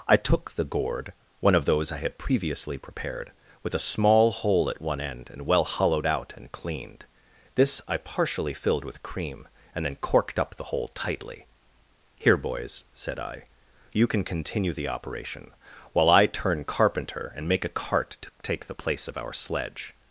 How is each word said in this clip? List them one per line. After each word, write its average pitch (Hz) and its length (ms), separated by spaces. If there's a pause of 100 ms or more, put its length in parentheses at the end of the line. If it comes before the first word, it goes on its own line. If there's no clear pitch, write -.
I 107 80
took - 360
the - 120
gourd, 67 500 (260)
one 95 160
of 78 100
those 78 260
I 76 60
had 73 200
previously 76 600
prepared, 62 540 (320)
with 104 120
a - 40
small 110 520
hole 95 380
at - 120
one 76 180
end 65 320
and 71 140
well 85 180
hollowed 80 420
out 78 300
and - 160
cleaned; 57 540 (480)
this - 340
I 82 100
partially 85 580
filled 82 280
with - 200
cream 69 440 (280)
and 82 100
then 69 120
corked - 420
up - 160
the - 180
hole 64 140
tightly. - 580 (720)
"Here, 104 200
boys," 62 480 (100)
said 65 240
I, 58 240 (500)
"you 110 140
can 101 160
continue 87 500
the 73 140
operation, 62 640 (420)
while 80 160
I 95 160
turn 85 380
carpenter - 720
and 76 120
make 90 160
a 87 60
cart - 520
to - 100 (100)
take - 240
the - 80
place - 340
of 71 120
our 57 140
sledge." - 600 (180)